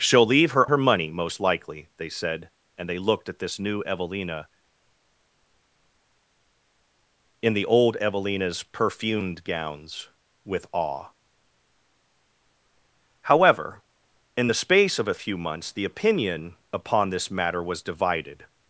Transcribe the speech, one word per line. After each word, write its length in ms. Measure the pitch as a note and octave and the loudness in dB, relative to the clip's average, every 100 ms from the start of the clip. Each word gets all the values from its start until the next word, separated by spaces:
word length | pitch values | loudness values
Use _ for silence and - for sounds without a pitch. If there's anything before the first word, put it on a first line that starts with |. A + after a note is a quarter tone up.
"She'll 240 | - B2+ | 6 6
leave 280 | A2+ C#3 E3 | 6 4 4
her 120 | C3 - | 2 2
her 100 | C#3+ | 4
money, 340 | C3+ G2+ D#2 | 4 2 0
most 300 | E2+ E2 - | -4 -6 0
likely," 480 | F#2+ E2+ - D#2 D#2 - | 0 0 -4 -16 -18 -12
they 140 | E2 | -10
said, 380 | - E2+ E2 F2 _ _ - | -6 -6 -6 -10 _ _ -12
and 100 | F2+ | -8
they 120 | F2+ | -2
looked 280 | G2 G#2+ - | 0 0 -2
at 120 | F2 | -8
this 200 | F#2 - | -8 -6
new 240 | G2+ G#2 F#2+ | -6 -4 -4
Evelina 600 | F#2 F2 G2 F2+ D#2+ D2+ _ _ _ _ _ _ _ _ _ _ _ _ _ _ _ _ _ _ _ _ _ _ _ _ _ _ _ _ _ | -4 -4 -6 -6 -8 -12 _ _ _ _ _ _ _ _ _ _ _ _ _ _ _ _ _ _ _ _ _ _ _ _ _ _ _ _ _
in 140 | A2+ | 0
the 100 | G#2 | 0
old 320 | F#2+ A#2 A#2+ A2 | 4 6 6 2
Evelina's 640 | G#2 G2 G2+ G2 F#2 E2+ - | -2 0 -2 0 -2 -4 -10
perfumed 720 | - A2 - A2 G#2+ F#2+ E2 | -2 -2 0 -2 -2 -2 -6
gowns 640 | F2+ E2 D#2 D2 D#2+ - - _ _ _ | -6 -4 -4 -10 -14 -16 -18 _ _ _
with 220 | G#2+ F2+ - | -6 -6 -4
awe. 340 | F2 D#2 C#2 E2+ _ _ _ _ _ _ _ _ _ _ _ _ _ _ _ _ _ _ _ _ _ | -4 -4 -6 -12 _ _ _ _ _ _ _ _ _ _ _ _ _ _ _ _ _ _ _ _ _
However, 560 | - D3 F3+ G#2 - - _ _ _ _ _ - | 2 6 8 6 -4 -14 _ _ _ _ _ -2
in 120 | A#2+ | 0
the 80 | |
space 440 | A2 - F#3 G3 - | 0 4 4 4 0
of 80 | G#2 | -2
a 80 | |
few 220 | F#2 - F#2 | -4 -6 -4
months 340 | E2 D#2 - | -4 -6 -8
the 140 | - | -6
opinion 680 | G2 - G#3+ G3+ G2+ E2 E2+ F2 _ | -6 0 0 0 -2 -4 -8 -16 _
upon 380 | F#2+ - A2 G2 | -10 0 0 2
this 200 | F2+ - | -2 -4
matter 320 | F#2 F2 F2 | -2 -2 -2
was 180 | F2 F2 | -4 -6
divided. 680 | - E2 F#2 E2+ D2 D2 - _ | -8 -2 -2 -2 -6 -18 -20 _